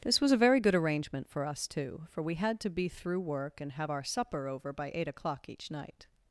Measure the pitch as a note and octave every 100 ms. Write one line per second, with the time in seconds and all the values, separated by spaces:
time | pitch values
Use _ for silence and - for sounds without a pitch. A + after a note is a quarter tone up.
0 | - A#3+ C#4 B3+ A#3+ C4+ G#3 F3+ D#3+ D3+
1 | D3+ C#3 - D3 D3 C#3+ - - C3+ -
2 | D#3+ - D#3+ E3+ A3 A3+ G#3+ E3+ F3+ -
3 | F3 F3+ F3 C#3+ C#3+ - C#3+ C3+ D#3 C#3+
4 | C3+ - A#3+ D#3 C3+ C3+ C#3 C#3 C#3+ -
5 | D#3 - E3 C#3 - - - D3+ - _
6 | - _ _